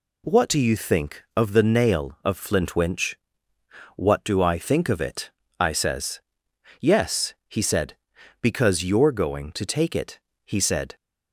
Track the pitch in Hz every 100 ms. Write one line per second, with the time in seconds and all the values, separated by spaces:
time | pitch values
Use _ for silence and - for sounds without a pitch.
0 | _ _ - 214 - 151 120 110 - 92
1 | 73 - _ - 110 104 107 113 120 85
2 | 69 - 95 95 - 98 85 90 85 92
3 | - - _ _ _ _ _ - - -
4 | 92 98 - 95 87 85 - 147 170 82
5 | 65 - - _ _ _ 85 76 90 67
6 | - - _ _ _ _ - - 135 202
7 | 107 - - - _ 113 101 90 73 -
8 | _ _ - _ 120 - 113 87 90 104
9 | 151 113 80 71 76 - 104 147 165 -
10 | - - _ _ _ 101 - 80 67 -
11 | _ _ _